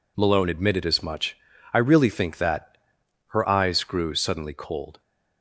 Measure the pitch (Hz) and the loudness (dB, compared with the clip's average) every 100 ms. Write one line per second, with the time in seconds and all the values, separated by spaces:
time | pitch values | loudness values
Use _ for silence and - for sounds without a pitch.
0 | _ - 101 98 90 80 101 92 82 - | _ 0 4 4 2 0 0 0 -2 -4
1 | 80 78 - - _ _ - 117 120 160 | -4 -6 -8 -8 _ _ -2 0 4 6
2 | 123 - 90 - 87 76 - _ _ _ | 4 0 -4 -2 -2 -4 -8 _ _ _
3 | _ _ _ 107 - 98 92 87 - 92 | _ _ _ -2 2 2 2 -2 -4 -4
4 | 82 76 - 82 76 76 - 78 73 - | -4 -4 -4 -6 -8 -12 -10 -8 -10 -20
5 | _ _ _ _ | _ _ _ _